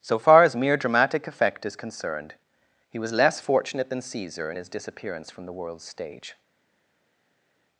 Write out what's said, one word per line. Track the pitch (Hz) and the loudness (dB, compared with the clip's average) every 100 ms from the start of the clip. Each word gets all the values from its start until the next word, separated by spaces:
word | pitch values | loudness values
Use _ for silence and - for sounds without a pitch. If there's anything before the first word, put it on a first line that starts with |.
So | - 117 | 0 2
far | - 160 | 8 8
as | 170 | 8
mere | 117 139 143 | 2 0 0
dramatic | 127 117 135 156 156 | 2 2 2 0 -6
effect | - 104 - | 0 0 0
is | 104 | -10
concerned, | - 113 - 87 76 76 - _ _ _ _ _ | -8 -12 -8 -8 -8 -10 -20 _ _ _ _ _
he | 117 | -8
was | 113 | -4
less | 113 143 156 | 2 2 2
fortunate | - 135 - 139 127 | 0 0 0 -6 -4
than | 127 | -6
Caesar | 127 120 87 80 78 | -8 -10 -10 -8 -8
in | |
his | 90 90 | -8 -10
disappearance | 104 - - 110 82 80 | -10 -12 -12 -10 -10 -12
from | - 90 | -16 -14
the | 90 | -10
world's | 85 82 | -10 -12
stage. | - - 80 - - - _ _ _ _ _ _ _ _ _ _ _ _ _ | -16 -12 -12 -12 -18 -20 _ _ _ _ _ _ _ _ _ _ _ _ _